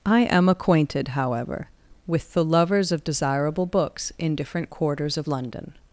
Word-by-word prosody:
I 225 +4 +6
am 180 -6 +5
acquainted, 155 -7 +2
however, 130 -3 -3 0.4
with 165 -2 -3
the 170 - +3
lovers 170 +4 +3
of 165 -4 -1
desirable 150 +3 -1
books 180 -4 -2
in 160 -3 -2
different 150 +4 -6
quarters 150 -1 -2
of 155 -1 -5
London. 130 -5 -6
155 Hz, 150 wpm, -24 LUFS, 145-180 Hz, 0.4 s, I